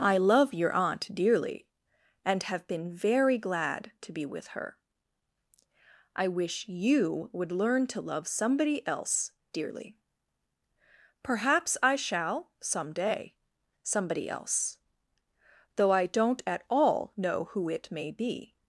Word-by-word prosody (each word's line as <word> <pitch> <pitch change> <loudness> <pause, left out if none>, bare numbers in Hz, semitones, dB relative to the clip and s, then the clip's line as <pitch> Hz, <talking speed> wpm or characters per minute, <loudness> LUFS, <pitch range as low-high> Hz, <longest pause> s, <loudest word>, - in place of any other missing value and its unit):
"I 195 -1 +6
love 230 +9 +6
your 170 -4 0
aunt 205 +3 0
dearly 205 +4 +1 0.6
and 190 0 +2
have 180 -3 -4
been 175 -1 -6
very 250 +9 +3
glad 185 -1 -3
to - - -13
be 155 -3 -5
with - - -10
her." - - -9 1.4
"I 190 +1 +1
wish 175 -1 -2
you 185 - +1
would 180 -1 -5
learn 235 +8 +2
to 225 -5 -6
love 155 +2 -6
somebody 285 +7 +1
else - - 0 0.2
dearly." - - -8 1.2
"Perhaps 275 +7 +3
I 260 +2 +7
shall, 265 - -2
some 155 -1 -2
day, 195 +6 -3 0.5
somebody 170 -8 -1
else; - - -1 1.0
though 200 -2 +5
I 190 -1 +4
don't 230 +6 +2
at - - -3
all 285 +4 +3
know 180 -3 -1
who 180 0 -4
it 160 - -6
may 150 -2 -6
be." 235 +6 -6
195 Hz, 130 wpm, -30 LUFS, 175-245 Hz, 1.4 s, I